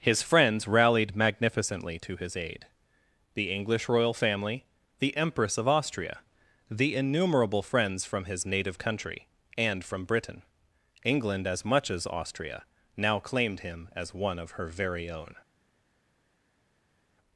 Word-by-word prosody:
His 110 -2 +4
friends 115 -10 +6
rallied 115 -2 +6
magnificently 105 -6 0
to 95 - -9
his 90 0 -8
aid, 85 -3 -7 0.7
the 105 -2 -1
English 110 +4 -1
royal 115 -1 +3
family, 105 +4 0 0.3
the 135 +1 0
Empress 135 -10 +1
of 115 - -2
Austria, 145 0 +1 0.5
the 130 +7 +2
innumerable 135 - +2
friends 100 -4 +1
from 100 -3 -5
his 95 -4 -3
native 95 -1 -2
country 110 -3 -5 0.3
and 105 -6 +1
from 95 -2 -7
Britain 115 +3 -2 0.6
(England 105 -7 +1
as 90 -1 -2
much 140 -4 +2
as 90 -3 -3
Austria - - -7 0.3
now 105 0 +2
claimed 115 -5 -1
him 85 -3 -11
as 85 -1 -7
one 95 -2 -3
of 85 0 -12
her 90 - -5
very 85 0 -4
own!). 80 -2 -11
105 Hz, 135 wpm, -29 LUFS, 95-115 Hz, 0.7 s, friends